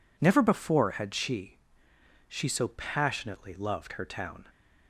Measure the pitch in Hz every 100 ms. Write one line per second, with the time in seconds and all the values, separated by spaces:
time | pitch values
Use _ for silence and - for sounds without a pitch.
0 | _ _ 156 240 226 190 - 156 104 -
1 | 104 - - 117 92 _ _ _ _ _
2 | _ _ _ - 139 - 117 - - 147
3 | 143 - 113 92 101 87 104 90 - -
4 | 92 - 87 - - _ _ _